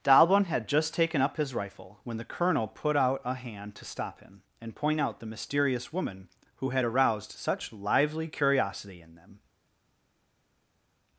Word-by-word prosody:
D'Albon 170 +9 +8
had 155 - -2
just 155 +5 +2
taken 165 -4 +2
up 135 +4 +1
his 145 -4 -1
rifle 100 -2 -7
when 115 -2 -5
the 115 - -7
Colonel 175 -11 +1
put 150 +7 -2
out 135 -1 +3
a 125 0 -2
hand 105 -5 -10
to - - -13
stop - - -6
him, 95 0 -21 0.2
and 115 -1 -10
point 155 +1 0
out - - -1
the - - -11
mysterious 125 +4 -1
woman 95 - -4 0.3
who 135 - -2
had 130 -1 +1
aroused 115 -3 +2
such - - -3
lively 145 +10 +1
curiosity 130 - 0
in 80 0 -20
them. 95 +4 -22
130 Hz, 165 wpm, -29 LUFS, 105-150 Hz, 0.3 s, D'Albon